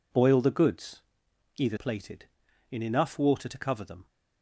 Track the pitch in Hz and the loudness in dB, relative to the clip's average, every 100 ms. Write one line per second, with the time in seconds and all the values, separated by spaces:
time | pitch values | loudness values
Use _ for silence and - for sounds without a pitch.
0 | _ 120 127 131 131 135 156 85 - - | _ 4 6 6 2 2 0 0 -16 -20
1 | _ _ _ _ _ - 127 107 127 107 | _ _ _ _ _ -4 -4 -2 -6 -8
2 | - - - _ _ _ _ 120 113 123 | -10 -18 -20 _ _ _ _ -8 -2 0
3 | 165 - 143 135 123 - - 117 95 87 | 0 2 2 2 -4 -8 -6 -6 -10 -16
4 | - _ _ _ | -20 _ _ _